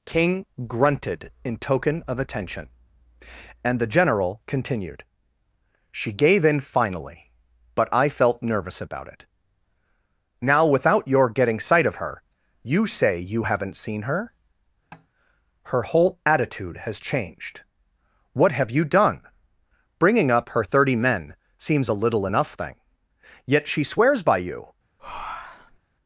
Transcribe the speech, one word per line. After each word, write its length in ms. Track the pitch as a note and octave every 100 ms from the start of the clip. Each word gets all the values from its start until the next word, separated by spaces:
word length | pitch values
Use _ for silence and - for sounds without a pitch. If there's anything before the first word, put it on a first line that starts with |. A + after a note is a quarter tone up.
King 420 | - E3 E3+ F#3 - -
grunted 640 | A#2 A#2 C#3+ C#3 - E2+ - _
in 140 | C3 A2+
token 440 | - C3 - D#3
of 160 | - B2
attention, 500 | C3+ B2 F2+ - D#2 _ _ _ _ _ - - - -
and 160 | B2 B2
the 140 | A#2
general 480 | C#3+ F3 G#2+ F#2 G#2+ -
continued. 560 | C3+ - A#2+ F2 C2+ - _ _ _ _ _ _ _ _
"She 200 | - A#2+
gave 320 | G2+ D3 G3+
in 160 | D#3 D3
finally, 720 | C3+ C3 A2 F2+ C#2 E2 _ _ _ _ _
but 120 | - A2+
I 160 | A#2+ C#3+
felt 320 | - B2 A#2+
nervous 400 | A#2 G#2+ F2+ -
about 260 | F2+ C#2+ C2+
it. 200 | - - _ _ _ _ _ _ _ _ _ _ _
Now, 240 | B2 D3
without 420 | D#3+ C3+ D#3+ G#3 -
your 220 | C3 B2+
getting 300 | A2 A#2+ A2
sight 260 | - E3+
of 120 | B2+ -
her 260 | D#2 - _ _ _ _
you 240 | A2 E3+ A3
say 320 | - A2+ F2
you 240 | F2+ A2+
haven't 340 | G#2 G2+ G2 -
seen 280 | - G#2
her? 280 | A2 E3 A#3 _ _ _ _ _ _ - _ _ _ _ _ _
her 180 | - B2+
whole 380 | A2 E3 F3+ -
attitude 540 | D3+ D3+ A2+ - F#2 D#2
has 220 | - G#2
changed! 640 | - C#3 F2+ - - - _ _ _ _ _ _ _
What 180 | B2 F#3
have 180 | C3 A2+
you 140 | C3+
done? 400 | D#3+ F#3 G3 C#2+ _ _ _ _ _ _ _ _
Bringing 320 | E3+ A#3 C#3+
up 200 | A#2+ -
her 140 | A#2+
thirty 360 | G#2 C#3 C#3 A#2+
men 400 | B2+ G#2 D2+ - _ _
seems 300 | - D3+ A#2+
a 140 | G#2+
little 260 | A2+ A2 F#2+
enough 280 | A2 D3+
thing. 280 | - E2+ - _ _ _ _ - - -
Yet, 220 | C#3+ -
she 160 | -
swears 400 | C#3+ - A#3+ C#4
by 160 | D3+ G2
you! 340 | F2+ A#1+ - _ _ _ - - - - - - _ _ _ _